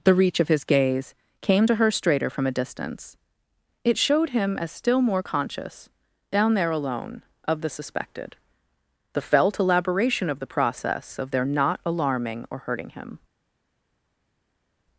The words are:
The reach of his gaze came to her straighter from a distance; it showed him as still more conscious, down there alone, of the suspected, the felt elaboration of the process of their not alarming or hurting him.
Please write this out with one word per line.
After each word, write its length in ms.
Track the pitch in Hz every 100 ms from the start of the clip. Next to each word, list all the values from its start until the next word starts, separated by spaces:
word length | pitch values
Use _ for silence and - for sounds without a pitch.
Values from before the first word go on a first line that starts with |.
The 100 | -
reach 260 | 185 185 -
of 80 | 156
his 160 | 151
gaze 500 | - 139 135 131 - _ _ _
came 260 | - 190 226
to 100 | 214
her 140 | 220
straighter 400 | - 180 143 131
from 160 | - 135
a 60 |
distance; 640 | 131 127 - 80 - - - _ _ _ _ _ _
it 140 | 240 233
showed 320 | - 302 320
him 280 | 247 196 196
as 140 | 165
still 300 | - - 254
more 200 | 247 190
conscious, 720 | - 147 143 - - - - _ _ _ _
down 220 | 202 220
there 180 | 220 170
alone, 520 | 160 139 123 52 - _ _ -
of 140 | 156
the 80 | 156
suspected, 680 | - - - - - - - _ _ _ _ _ _ _
the 80 | 147
felt 380 | - 139 175 -
elaboration 720 | 185 180 180 180 247 - 175
of 100 | 139
the 60 | -
process 680 | - 123 - - - - -
of 140 | 135
their 140 | 135
not 360 | 131 143 143 185
alarming 600 | 170 170 143 127 117 113 -
or 80 | 131
hurting 320 | - 123 -
him. 280 | - - - _ _ _ _ _ _ _ _ _ _ _ _ _ _ _ _ _